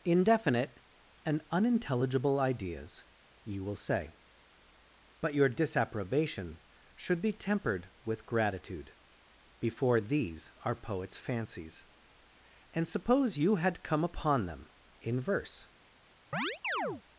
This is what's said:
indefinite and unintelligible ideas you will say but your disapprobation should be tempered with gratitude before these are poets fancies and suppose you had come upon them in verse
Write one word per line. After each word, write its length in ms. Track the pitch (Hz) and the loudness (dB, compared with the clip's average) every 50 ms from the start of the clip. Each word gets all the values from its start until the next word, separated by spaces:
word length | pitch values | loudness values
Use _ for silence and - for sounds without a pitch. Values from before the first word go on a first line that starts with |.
| _ | _
indefinite 760 | 180 170 180 185 208 226 220 - 147 123 117 135 - - - - - - - - - - - - | 4 4 6 8 6 6 6 4 2 2 2 0 -2 -6 -20 -20 -20 -20 -20 -20 -20 -20 -6 -2
and 200 | 160 147 151 - - | 0 0 0 -2 -2
unintelligible 880 | 165 180 214 247 240 226 - - 135 123 131 127 127 131 127 143 139 139 | 0 2 4 4 2 2 0 0 0 0 2 2 2 2 2 2 2 2
ideas 640 | 135 131 131 104 98 90 82 71 69 85 - - - - - - - - - - - | 2 0 0 -2 -4 -6 -6 -8 -10 -12 -14 -16 -16 -20 -20 -20 -20 -20 -20 -16 -10
you 180 | 110 98 98 95 | -8 -6 -4 -4
will 120 | 101 101 | -4 -6
say 340 | - - - 131 98 78 76 - - - - - - - - - - - - - - - - - - - - - - | -6 -2 -2 -2 -2 -2 -6 -14 -20 -20 -20 -20 -20 -20 -20 -20 -20 -20 -20 -20 -20 -20 -20 -20 -20 -20 -20 -10 -6
but 140 | - 156 143 | -6 -2 4
your 120 | 143 139 | 4 4
disapprobation 1080 | 131 117 151 160 139 - 139 117 - - 107 98 90 123 147 160 147 - - 90 82 78 - - - - - - - - | 4 4 0 0 2 2 2 0 2 0 -6 -2 0 2 0 2 0 -2 -6 -8 -8 -10 -14 -20 -20 -20 -20 -20 -20 -18
should 260 | - - - 180 170 | -14 -2 -2 -2 0
be 100 | 180 220 | 0 -2
tempered 580 | 202 - - 190 208 202 - 127 101 90 87 - - - - | -2 -2 -2 -2 -2 0 0 0 -2 -2 -4 -10 -20 -10 -4
with 220 | 110 110 - - | -4 -4 -4 -4
gratitude 680 | - 117 113 110 104 95 90 - - 95 78 69 - - - - - - - - - - - - - - - | -2 0 2 2 2 0 -4 -8 -8 -10 -10 -10 -14 -18 -20 -20 -20 -20 -20 -20 -20 -20 -20 -20 -20 -10 -4
before 420 | - 113 - - 135 123 120 113 | -4 -4 0 2 2 4 4 2
these 500 | 104 107 143 151 120 85 80 78 - - - - - | 2 2 0 0 0 -2 -6 -10 -14 -16 -16 -6 -4
are 80 | 120 117 | -4 -4
poets 460 | - - - 104 92 92 95 - - | -4 -4 -6 -4 -4 -4 -6 -10 -10
fancies 680 | - - 127 117 110 - - - 80 80 - - - - - - - - - - - - - - - - - - - - - | -6 -4 -2 -2 -4 -6 -8 -12 -12 -12 -14 -16 -18 -20 -20 -20 -20 -20 -20 -20 -20 -20 -20 -20 -20 -20 -20 -20 -20 -6 -4
and 140 | 165 165 | -2 -2
suppose 500 | - - 185 - - 247 285 277 226 156 | -2 -4 -4 2 2 4 4 4 0 2
you 200 | 143 143 196 220 | 2 2 4 4
had 260 | 165 165 185 175 - - | 4 2 0 -2 -2 -2
come 200 | - 160 151 165 | 0 0 2 2
upon 440 | 175 - - - 156 143 123 98 | 0 -2 -2 0 2 2 2 2
them 240 | 87 78 69 71 - - - - - - - | -2 -6 -10 -14 -20 -20 -20 -20 -20 -20 -8
in 180 | - 117 120 127 | -4 -2 -2 -2
verse 480 | 127 185 202 147 - - - - - - - - - - - - - - - - - - - 175 247 370 508 659 - - - 988 762 508 349 233 - - - | 0 0 -2 -2 -2 -6 -10 -12 -12 -16 -20 -20 -20 -20 -20 -20 -20 -20 -20 -20 -14 -8 -6 -4 -4 -4 -6 -6 -6 -6 -4 -2 -4 -4 -6 -8 -12 -20 -20